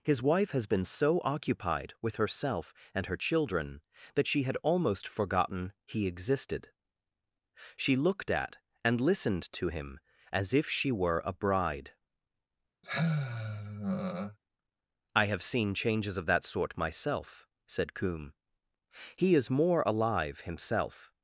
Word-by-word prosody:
His 145 Hz, -5 st, +2 dB
wife 175 Hz, +8 st, +3 dB
has 130 Hz, -7 st, 0 dB
been 95 Hz, -2 st, 0 dB
so 150 Hz, -, +4 dB
occupied 140 Hz, +3 st, -2 dB
with 115 Hz, -2 st, -3 dB
herself 110 Hz, -2 st, 0 dB, 0.2 s
and -, -, -2 dB
her -, -, -4 dB
children 80 Hz, -, -1 dB, 0.3 s
that 145 Hz, -, +2 dB
she 145 Hz, -2 st, +3 dB
had 130 Hz, 0 st, -2 dB
almost 160 Hz, -, +2 dB
forgotten 90 Hz, 0 st, -1 dB
he 105 Hz, -3 st, -2 dB
existed. 95 Hz, +10 st, -1 dB, 1.1 s
She 135 Hz, -, +3 dB
looked 180 Hz, +9 st, 0 dB
at -, -, -2 dB, 0.3 s
and 115 Hz, +1 st, +3 dB
listened 125 Hz, -, +2 dB
to -, -, -2 dB
him 70 Hz, -3 st, -8 dB, 0.3 s
as 95 Hz, +2 st, +3 dB
if 150 Hz, +3 st, +3 dB
she 140 Hz, -, +2 dB
were 90 Hz, -8 st, +1 dB
a 100 Hz, -, -3 dB
bride." 90 Hz, -8 st, -1 dB, 3.2 s
"I 105 Hz, -, +8 dB
have 100 Hz, -3 st, -2 dB
seen 110 Hz, -6 st, +3 dB
changes 105 Hz, -1 st, 0 dB
of 95 Hz, -, -5 dB
that -, -, +3 dB
sort -, -, -1 dB
myself," -, -, 0 dB, 0.2 s
said -, -, 0 dB
Coombe. 80 Hz, -6 st, -5 dB, 0.8 s
"He 180 Hz, 0 st, +5 dB
is 135 Hz, -5 st, +4 dB
more 160 Hz, +4 st, +4 dB
alive 110 Hz, -, 0 dB
himself. -, -, -2 dB
110 Hz, 130 wpm, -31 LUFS, 95-145 Hz, 3.2 s, I